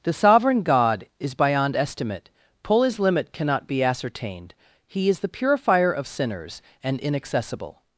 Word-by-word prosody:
The 170 - -1
sovereign 230 - +5
God 120 - +2
is 140 -2 -7
beyond 140 -1 +1
estimate; 110 -9 -4 0.3
pull 220 +4 +3
His 250 -5 -1
limit 190 -6 +1
cannot 145 -3 -2
be 135 -2 -1
ascertained; 115 -8 -5 0.3
He 195 0 -2
is 195 - +1
the 200 - -4
purifier 255 - +2
of 140 -6 -6
sinners, 105 - -7 0.2
and 130 0 -3
inaccessible. 145 -1 -5
145 Hz, 150 wpm, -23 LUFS, 130-195 Hz, 0.3 s, sovereign